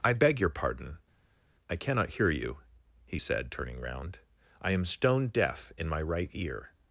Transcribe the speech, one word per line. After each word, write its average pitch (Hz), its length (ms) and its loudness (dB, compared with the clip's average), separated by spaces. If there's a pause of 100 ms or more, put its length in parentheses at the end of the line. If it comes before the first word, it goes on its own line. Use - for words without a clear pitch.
"I 120 100 4
beg 143 260 6
your 95 100 4
pardon, 64 480 -4 (720)
I 87 80 -2
cannot - 420 -2
hear 104 100 4
you," 62 280 -2 (480)
he 80 160 -6
said, 62 320 -2
turning 62 280 -8
round; 64 420 -8 (400)
"I 95 100 0
am 92 140 2
stone 131 420 2
deaf 98 500 0
in 82 120 -4
my 78 120 -2
right 85 300 -2
ear." 64 400 -8 (200)